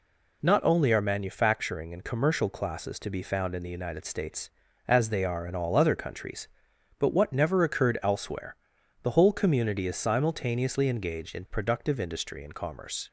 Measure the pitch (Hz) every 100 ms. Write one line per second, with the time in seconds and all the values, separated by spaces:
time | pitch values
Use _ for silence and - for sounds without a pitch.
0 | _ _ _ _ 147 202 - 170 139 110
1 | 101 101 95 - 110 110 - 85 80 87
2 | - 117 143 160 101 - 95 80 - 82
3 | 104 95 90 95 92 90 90 90 90 78
4 | - - 78 - - _ _ _ - 123
5 | 110 104 92 87 87 90 85 107 165 -
6 | - - - - - _ _ _ _ _
7 | 143 160 214 131 160 185 165 - 123 117
8 | 101 101 - - - - _ _ _ _
9 | 123 165 190 - 190 135 113 101 92 -
10 | 113 117 156 156 123 120 127 - 139 120
11 | 87 82 78 87 98 - 104 117 - 131
12 | 87 82 - 71 73 - 82 67 - -
13 | -